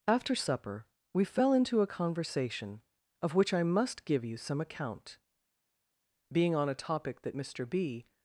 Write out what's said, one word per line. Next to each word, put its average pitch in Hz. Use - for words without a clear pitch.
After 247
supper, 113
we 190
fell 262
into 247
a 202
conversation, 139
of 160
which 196
I 175
must 180
give 131
you 113
some 143
account, -
being 165
on 143
a 135
topic 151
that -
Mister 131
B. 131